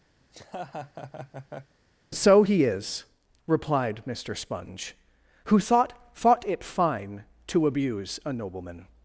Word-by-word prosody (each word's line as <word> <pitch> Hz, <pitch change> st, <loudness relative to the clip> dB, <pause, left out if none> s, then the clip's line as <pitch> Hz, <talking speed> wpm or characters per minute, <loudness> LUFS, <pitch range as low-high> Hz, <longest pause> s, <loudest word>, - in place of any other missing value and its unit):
'So 205 Hz, 0 st, +8 dB
he 200 Hz, -8 st, +4 dB
is,' 100 Hz, -1 st, -4 dB, 0.4 s
replied 140 Hz, -8 st, -1 dB
Mister -, -, -8 dB
Sponge, -, -, -10 dB, 0.5 s
who 210 Hz, -1 st, +5 dB
thought 240 Hz, +4 st, +3 dB, 0.2 s
thought 240 Hz, 0 st, +4 dB
it -, -, -4 dB
fine 105 Hz, -, -3 dB, 0.2 s
to 165 Hz, -4 st, +2 dB
abuse 125 Hz, -9 st, -3 dB
a 150 Hz, -, -5 dB
nobleman. 95 Hz, -5 st, -11 dB
140 Hz, 100 wpm, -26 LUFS, -, 0.5 s, So